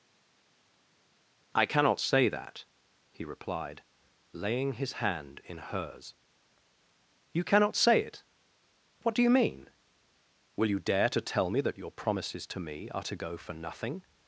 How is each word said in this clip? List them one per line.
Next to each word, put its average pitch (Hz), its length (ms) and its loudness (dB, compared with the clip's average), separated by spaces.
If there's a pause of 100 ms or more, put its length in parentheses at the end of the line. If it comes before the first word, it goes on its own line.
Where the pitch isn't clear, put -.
(1500)
"I 110 120 6
cannot 147 320 4
say 131 300 4
that," - 360 -8 (460)
he - 120 -10
replied, 78 600 -6 (480)
laying 117 420 -2
his 120 200 -4
hand 73 520 -2
in 85 140 -10
hers. 73 560 -8 (1160)
"You 170 120 0
cannot 208 320 4
say - 260 6
it! - 220 -8 (800)
What 226 100 0
do 240 80 2
you 240 80 6
mean? 117 400 2 (880)
Will 110 140 2
you 101 100 2
dare 101 300 2
to - 120 0
tell 95 300 0
me 123 100 2
that 123 160 -4
your 90 140 -8
promises - 560 -4
to - 120 -8
me 82 300 -8
are 98 140 -6
to - 120 -6
go 87 220 -8
for - 160 -12
nothing?" 98 480 -8 (260)